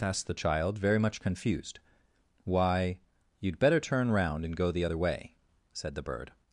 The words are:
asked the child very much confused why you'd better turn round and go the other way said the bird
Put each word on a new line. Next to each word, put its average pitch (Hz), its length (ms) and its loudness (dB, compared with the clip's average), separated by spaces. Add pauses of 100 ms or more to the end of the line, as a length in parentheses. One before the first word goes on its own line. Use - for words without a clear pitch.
asked 95 260 -4
the 87 60 -4
child 85 440 0
very 104 220 4
much 107 200 0
confused - 600 -2 (640)
why 92 560 2 (400)
you'd 92 200 -4
better 151 200 6
turn 127 320 0
round 82 340 0
and 82 100 -4
go 87 160 2
the 85 140 0
other 82 140 0
way 82 400 -2 (360)
said 73 220 -8
the - 80 -8
bird 62 300 -10 (200)